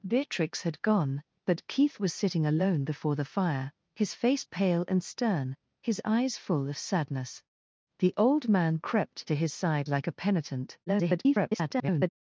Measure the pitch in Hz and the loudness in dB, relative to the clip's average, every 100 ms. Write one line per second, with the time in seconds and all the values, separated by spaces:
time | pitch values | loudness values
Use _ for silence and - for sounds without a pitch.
0 | 185 240 285 - 165 - 170 147 214 214 | 0 -2 -2 -2 -2 -2 -6 -2 0 2
1 | 139 139 - _ - 165 - - 285 - | 2 -4 -8 _ -2 -2 -2 2 2 2
2 | 190 - 190 165 151 156 190 160 135 147 | -4 0 0 2 2 2 2 0 -2 -2
3 | 151 147 143 - 180 139 135 _ _ - | -2 -2 -2 -2 0 -2 -6 _ _ -4
4 | 208 - 240 277 - 180 190 170 175 185 | -4 0 0 0 -4 -2 0 0 0 -2
5 | - - 233 165 131 135 _ _ - 208 | -2 -4 -2 0 -2 -8 _ _ -4 -2
6 | 214 226 262 - - 156 139 143 - 180 | 0 0 0 -4 -2 -2 0 -6 -2 -2
7 | 143 135 127 - _ _ _ _ _ _ | -2 -4 -6 -12 _ _ _ _ _ _
8 | 180 - 233 294 240 196 165 160 - 226 | 0 4 4 4 2 2 4 0 0 0
9 | - - - 147 160 - 175 151 143 143 | 0 -8 -4 0 0 0 0 0 0 -2
10 | 160 - 202 185 - 127 127 - - 202 | -2 -2 0 0 0 -6 -6 -10 -2 0
11 | 175 175 277 277 160 - 156 254 139 165 | 2 2 2 2 0 -2 -2 0 2 2
12 | 175 _ | 0 _